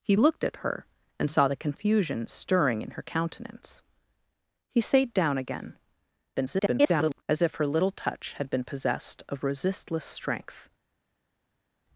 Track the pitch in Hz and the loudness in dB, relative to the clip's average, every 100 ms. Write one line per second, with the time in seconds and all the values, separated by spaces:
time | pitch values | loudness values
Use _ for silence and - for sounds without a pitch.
0 | - 196 285 - - - - - - _ | 4 6 6 4 -4 -2 -4 -4 -10 _
1 | _ _ 147 - 139 139 151 143 208 214 | _ _ 0 4 4 2 -4 -2 0 2
2 | 156 117 117 - - 185 143 110 104 - | 0 -2 -6 -8 0 2 4 0 -4 -10
3 | - 160 165 - - - - - _ _ | -4 -2 -2 -6 -12 -12 -14 -16 _ _
4 | _ _ _ _ _ _ _ 240 - 269 | _ _ _ _ _ _ _ 0 4 2
5 | 262 - 160 139 131 131 - - _ _ | 4 2 2 0 -4 -8 -10 -14 _ _
6 | _ _ _ - 131 190 - 123 285 160 | _ _ _ -4 -2 0 0 4 4 4
7 | 156 - - 156 165 - 147 156 190 - | 2 -2 -2 2 2 2 0 2 0 0
8 | 143 - - - 139 127 127 135 127 - | -6 -6 -12 -6 -2 -2 -2 -4 -2 -2
9 | - - - 139 139 139 185 190 - 160 | -6 -14 -8 -4 -2 -2 -2 -4 -4 -6
10 | - - - 117 - - - _ _ _ | -6 -8 -6 -6 -8 -20 -20 _ _ _
11 | _ _ _ _ _ _ _ _ _ | _ _ _ _ _ _ _ _ _